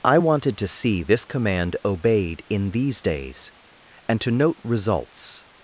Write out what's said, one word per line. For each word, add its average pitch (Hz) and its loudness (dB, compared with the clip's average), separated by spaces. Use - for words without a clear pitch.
I 131 6
wanted 151 2
to 98 -2
see 98 0
this 101 2
command 95 -2
obeyed 98 0
in 101 0
these 123 -2
days, 69 -6
and 113 0
to 120 0
note 147 2
results. 104 -2